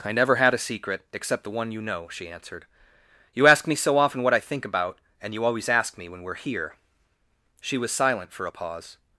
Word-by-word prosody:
"I 105 - -4
never 125 +3 +4
had 125 0 +6
a - - +1
secret, 115 -3 -6
except - - -4
the 105 - -10
one 115 0 -5
you 110 0 -9
know," 95 -6 -7
she - - -11
answered. 85 0 -15 0.7
"You 135 +5 +6
ask 150 +1 +9
me 155 - +1
so 145 0 +2
often 140 -3 +2
what 125 - +3
I - - +6
think 140 -3 -8
about, 90 0 -3 0.2
and 105 +1 -9
you 110 +2 -5
always 115 -1 -1
ask 115 -1 +2
me 85 - -14
when 90 0 -16
we're 90 0 -8
here." - - -7 0.8
She 135 - -4
was 120 -2 -3
silent 130 -9 0
for - - -7
a - - -6
pause. 85 0 -12
115 Hz, 230 wpm, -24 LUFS, 105-130 Hz, 0.8 s, ask